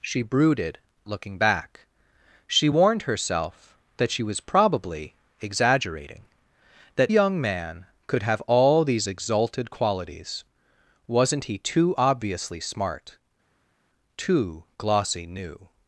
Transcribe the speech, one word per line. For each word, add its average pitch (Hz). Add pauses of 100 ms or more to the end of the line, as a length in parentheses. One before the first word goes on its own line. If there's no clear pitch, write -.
She -
brooded, 127 (280)
looking 101
back. 104 (640)
She -
warned 185
herself 90 (280)
that 120
she -
was 104
probably 104 (240)
exaggerating; 101 (720)
that 131
young 196
man 90 (200)
could 113
have 110
all 135
these 117
exalted 101
qualities. 90 (600)
Wasn't 123
he -
too 170
obviously 107
smart, 90 (1000)
too 98 (120)
glossy 104
new? 90 (180)